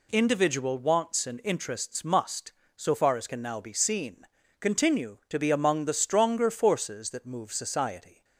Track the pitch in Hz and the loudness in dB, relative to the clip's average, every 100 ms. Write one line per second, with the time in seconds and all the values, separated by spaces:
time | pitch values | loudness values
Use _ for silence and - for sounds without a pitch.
0 | _ 220 233 214 185 135 131 131 131 165 | _ 2 2 4 2 2 -2 -2 2 2
1 | 160 - 139 123 208 175 - 117 - - | 2 -4 -4 -6 -4 -4 -4 -8 -6 -8
2 | 156 180 - - - _ _ _ - 147 | 2 2 2 -12 -12 _ _ _ -2 2
3 | 147 123 - 123 120 113 107 104 - 214 | 2 2 -4 -8 -6 -8 -8 -2 -2 -2
4 | 131 87 - _ _ _ 208 208 320 269 | -6 -12 -20 _ _ _ -2 2 2 2
5 | 117 101 _ 151 151 147 147 156 147 147 | -2 -12 _ -2 2 4 4 2 -2 -2
6 | - 202 226 233 226 226 220 147 - 104 | 2 4 4 2 0 4 2 2 -2 -8
7 | 110 127 127 123 107 - - 151 123 90 | -10 -10 -10 -10 -8 -8 -4 -2 -2 -4
8 | 92 _ _ | -16 _ _